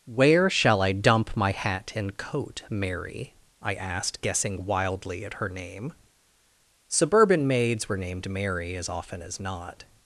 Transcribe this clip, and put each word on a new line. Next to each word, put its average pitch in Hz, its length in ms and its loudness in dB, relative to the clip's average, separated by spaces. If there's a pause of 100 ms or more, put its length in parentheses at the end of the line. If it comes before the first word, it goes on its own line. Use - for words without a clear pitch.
"Where 151 440 6
shall 110 320 4
I 95 100 4
dump 110 440 4
my 98 160 2
hat 98 440 -4
and 98 220 -6
coat, - 520 -8
Mary?" 92 680 -6 (260)
I 101 140 -4
asked 92 460 -6
guessing 92 440 -2
wildly 95 580 -2
at 98 120 -12
her 101 140 -4
name. 92 440 -10 (960)
Suburban 180 600 4
maids 120 400 2
were 101 100 -2
named 92 320 -6
Mary 92 460 -4
as 87 140 -6
often 87 320 -8
as - 180 -12
not. 92 460 -10 (200)